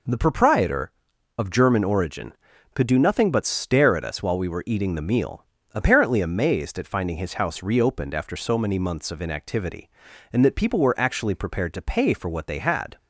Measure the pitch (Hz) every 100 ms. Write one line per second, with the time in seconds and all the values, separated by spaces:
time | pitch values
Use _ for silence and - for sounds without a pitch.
0 | - 120 160 - 254 262 87 69 - _
1 | _ _ _ - 98 113 127 117 98 101
2 | 82 - 57 - _ _ _ - 120 127
3 | 160 208 214 123 - - - 127 143 85
4 | 60 - 98 92 92 85 - 107 98 80
5 | 78 120 73 - _ _ _ 110 135 262
6 | 139 117 85 90 147 104 71 - 85 98
7 | 90 80 90 - 92 - 92 120 120 -
8 | 71 76 - 87 - 117 107 95 92 80
9 | - 80 85 73 - 113 90 - _ _
10 | - - _ 120 131 - 220 214 131 -
11 | 127 - 110 90 92 - 87 90 - -
12 | 262 120 90 82 78 73 147 151 - -